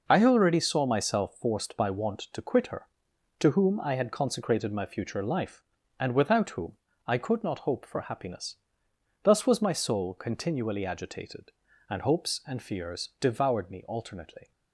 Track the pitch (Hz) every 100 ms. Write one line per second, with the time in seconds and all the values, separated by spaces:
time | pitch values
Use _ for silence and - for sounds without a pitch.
0 | _ 151 240 240 185 165 - 156 135 110
1 | - 104 95 - 120 104 - - 104 98
2 | 107 101 - - - 247 - - - _
3 | _ _ _ _ 156 190 190 208 147 131
4 | 123 - 139 - - 110 107 104 95 -
5 | 98 104 101 175 117 - _ _ _ _
6 | 131 123 143 226 196 - 85 _ _ _
7 | - 123 - 226 185 135 - 120 - -
8 | - - 92 90 - - _ _ _ _
9 | _ _ 190 208 - 233 208 - - 107
10 | 90 92 120 113 170 147 110 101 92 90
11 | 90 - 90 - - _ _ _ _ 98
12 | - 151 - - - 127 - 98 85 87
13 | - _ 135 117 135 117 90 92 - 113
14 | - 95 80 - - _ _